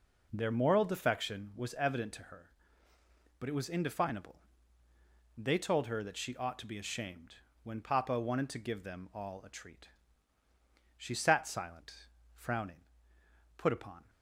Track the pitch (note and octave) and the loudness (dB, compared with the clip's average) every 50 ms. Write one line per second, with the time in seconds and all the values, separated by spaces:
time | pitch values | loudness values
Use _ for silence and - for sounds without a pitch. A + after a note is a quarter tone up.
0 | _ _ _ _ _ _ - G#2 A2+ A2+ A2+ A#2 B2+ D3 F#3 G#3+ G#3+ F3+ F#3 - | _ _ _ _ _ _ -2 0 2 2 4 4 6 8 8 6 6 4 0 2
1 | - B2 A2 - - - G#2+ G2 G2+ G2+ G2+ A2 B2 A#2+ - - C#3+ C#3 C3 A#2+ | 4 4 4 4 -2 -4 -4 -6 -8 -10 -6 -6 -6 -4 -2 2 2 2 2 0
2 | A2 G#2+ - - F2 - - F2 D#2 - _ _ _ _ _ _ _ _ _ _ | -4 -4 -8 -12 -14 -16 -16 -18 -18 -20 _ _ _ _ _ _ _ _ _ _
3 | _ _ _ _ _ - _ _ B2+ B2 D3 C#3+ B2+ - E3+ F3 E3+ C3+ - - | _ _ _ _ _ -20 _ _ -4 0 0 0 -2 0 0 0 0 0 2 2
4 | F3 D#3 A#2+ G2+ - - - - _ _ _ _ _ _ _ _ _ _ _ _ | 2 2 2 -2 -6 -10 -18 -20 _ _ _ _ _ _ _ _ _ _ _ _
5 | - _ - - _ _ _ - A2 B2+ D3+ F3+ - - F#3 D3+ B2+ A2+ A#2 A2 | -20 _ -20 -20 _ _ _ -4 2 2 2 2 4 4 4 4 4 2 -2 -2
6 | G#2 G2+ F#2 - - - A#2+ - B2+ B2+ B2+ - - G#2+ A2 G#2 G2 - - - | -2 -4 -6 -6 -6 -6 -4 -4 -4 -4 -4 -6 -10 -8 -8 -8 -6 -6 -4 -4
7 | A2 F#2+ F2 E2+ E2 - - - - _ _ _ _ A2+ A2+ A2 - - C#3 C3 | -4 -6 -8 -12 -16 -20 -20 -20 -20 _ _ _ _ -6 -6 -6 0 2 2 2
8 | B2+ - B2+ A#2+ A#2 A#2 B2 C3 C#3 C3+ - B2 G#2 A#2+ A2+ G2+ F2+ F#2+ F2+ F2+ | 4 2 0 2 2 2 2 0 0 -2 -4 -6 -4 -4 -4 -4 -6 -8 -8 -8
9 | F#2+ F#2+ - G#2+ G2+ G2 F#2 F#2+ - G2 - - - F2+ F2 - - - - _ | -12 -10 -8 -6 -6 -6 -6 -8 -12 -14 -16 -14 -16 -16 -18 -20 -20 -20 -20 _
10 | _ _ _ _ _ _ _ _ _ _ _ _ _ _ _ _ _ _ _ _ | _ _ _ _ _ _ _ _ _ _ _ _ _ _ _ _ _ _ _ _
11 | - - A#2+ - - D#3+ D#3+ - - - - A2+ F2+ E2+ E2 E2 - - - - | -6 -4 -4 4 8 8 8 6 6 -4 -6 -6 -6 -6 -10 -16 -18 -18 -18 -18
12 | - - _ - - - - - - - A#2+ A2+ G#2+ F#2 E2+ - - _ _ _ | -20 -20 _ -20 -20 -20 -20 -8 -2 -2 0 0 -2 -4 -8 -14 -20 _ _ _
13 | _ _ - - _ _ _ - _ _ _ - - E3 A#2 - - G2+ F2 E2+ | _ _ -20 -20 _ _ _ -20 _ _ _ 0 0 2 2 2 -6 -14 -16 -16
14 | - - _ _ | -20 -20 _ _